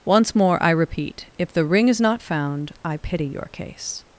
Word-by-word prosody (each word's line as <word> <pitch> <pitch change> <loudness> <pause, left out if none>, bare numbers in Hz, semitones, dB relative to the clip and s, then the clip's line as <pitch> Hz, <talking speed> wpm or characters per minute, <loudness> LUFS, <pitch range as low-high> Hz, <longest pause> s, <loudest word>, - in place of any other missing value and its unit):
Once 215 +4 +4
more, 185 -5 +4
I 170 - +5
repeat, 160 -2 -2
if 175 -1 -4
the 165 -2 +2
ring 195 +9 +4
is 240 -2 +3
not 225 +1 +2
found, 145 -2 -4
I 160 -3 -4
pity 155 0 -5
your 140 - -9
case." - - -9
170 Hz, 200 wpm, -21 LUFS, 150-210 Hz, -, I